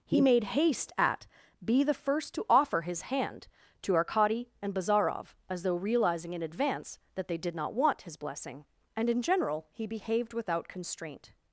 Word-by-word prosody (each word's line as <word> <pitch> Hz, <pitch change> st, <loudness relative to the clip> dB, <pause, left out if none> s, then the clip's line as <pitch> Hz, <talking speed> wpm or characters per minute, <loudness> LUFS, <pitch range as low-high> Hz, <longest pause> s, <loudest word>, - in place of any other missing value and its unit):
He -, -, +4 dB
made 245 Hz, -4 st, +7 dB
haste 295 Hz, +8 st, +1 dB
at -, -, +2 dB, 0.4 s
be 250 Hz, +5 st, +4 dB
the 295 Hz, +1 st, +3 dB
first 280 Hz, +2 st, -2 dB
to -, -, -3 dB
offer 260 Hz, -, +6 dB
his 175 Hz, 0 st, -5 dB
hand 265 Hz, 0 st, -3 dB, 0.4 s
to 190 Hz, -, +2 dB
Arkady 215 Hz, +7 st, +2 dB
and 200 Hz, 0 st, -4 dB
Bazarov, 205 Hz, +2 st, +1 dB
as 180 Hz, -1 st, -5 dB
though 185 Hz, -2 st, +1 dB
realizing 175 Hz, -4 st, +1 dB
in 175 Hz, -, -6 dB
advance 175 Hz, -, -3 dB, 0.2 s
that 190 Hz, -1 st, -5 dB
they 170 Hz, -, -2 dB
did 170 Hz, 0 st, -5 dB
not 155 Hz, +2 st, -4 dB
want 285 Hz, +3 st, +3 dB
his 170 Hz, -4 st, -12 dB
blessing, 145 Hz, -1 st, -9 dB, 0.3 s
and 225 Hz, +2 st, 0 dB
in 235 Hz, +1 st, +2 dB
general 240 Hz, -, 0 dB
he 220 Hz, +7 st, -6 dB
behaved 225 Hz, +2 st, -2 dB
without 180 Hz, -8 st, -2 dB
constraint. 170 Hz, -4 st, -9 dB
210 Hz, 175 wpm, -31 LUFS, 170-240 Hz, 0.4 s, made